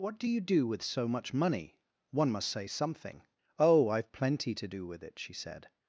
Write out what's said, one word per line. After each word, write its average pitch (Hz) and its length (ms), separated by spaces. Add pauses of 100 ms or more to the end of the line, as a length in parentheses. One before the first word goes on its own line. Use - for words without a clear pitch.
'What 214 160
do 240 100
you 233 140
do 175 260
with 113 160
so 120 280
much 120 240
money?' 131 480 (280)
One 139 220
must 104 160
say 101 200
something." - 600 (300)
'Oh, 156 320
I've 113 240
plenty 135 420
to 104 100
do 92 220
with 85 160
it,' - 160
she - 140
said. 78 360 (180)